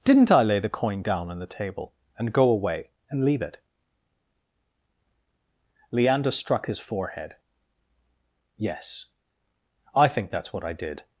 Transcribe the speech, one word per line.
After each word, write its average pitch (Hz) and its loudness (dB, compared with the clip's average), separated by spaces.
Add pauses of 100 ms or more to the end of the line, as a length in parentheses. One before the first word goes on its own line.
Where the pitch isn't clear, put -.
Didn't 262 8
I 143 8
lay 104 2
the 101 -2
coin 101 -4
down 87 -4
on 87 -8
the 90 -8
table - -10 (240)
and 117 -6
go 131 4
away 95 -2 (200)
and 139 -2
leave 143 0
it." - -10 (2250)
Leander 131 2
struck - -2
his 113 -6
forehead. 90 -8 (1200)
"Yes, - -6 (840)
I 143 6
think 107 -4
that's 87 -8
what 95 -8
I 82 -6
did. 80 -10 (160)